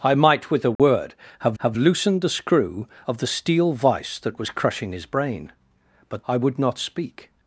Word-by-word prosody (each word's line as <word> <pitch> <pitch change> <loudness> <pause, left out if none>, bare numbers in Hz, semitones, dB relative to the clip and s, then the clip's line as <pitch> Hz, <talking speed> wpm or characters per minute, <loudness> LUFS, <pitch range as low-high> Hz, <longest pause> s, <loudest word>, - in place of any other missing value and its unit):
I 135 +1 +4
might 150 -1 +5
with 145 -3 0
a 120 - +4
word 130 +2 +3 0.3
have 115 -2 -1
have 115 -1 -1
loosened 185 - +3
the 180 - +1
screw 100 - 0 0.2
of 125 -3 -4
the 125 - -3
steel 170 +4 +1
vice 125 - 0
that - - -7
was - - -4
crushing 95 - -3
his 90 -2 -10
brain; 120 - -4 0.6
but - - -10
I 125 0 0
would 135 +1 -1
not 130 -3 0
speak. - - -7
130 Hz, 195 wpm, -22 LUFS, 115-150 Hz, 0.6 s, might